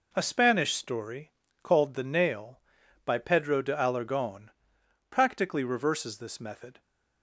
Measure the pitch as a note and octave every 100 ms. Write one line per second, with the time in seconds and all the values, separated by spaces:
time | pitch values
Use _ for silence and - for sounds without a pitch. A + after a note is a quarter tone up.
0 | _ - - - A#3+ G#3+ C#3 - - A#2
1 | A2 B2+ D#3 _ _ _ - D#3+ C#3+ C3
2 | C3 D#3+ F3 G#2+ G#2+ C3 _ _ _ _
3 | - A#2+ - F3 D3 C#3 C3+ D3 B2+ B2
4 | A#2+ C#3 A#2 G2 G#2+ _ _ _ _ _
5 | _ - B3+ - F#3+ D#3 B2 B2 D3 D#3
6 | A#2 G#2 A#2 - A2 G#2 B2 - _ _
7 | _ _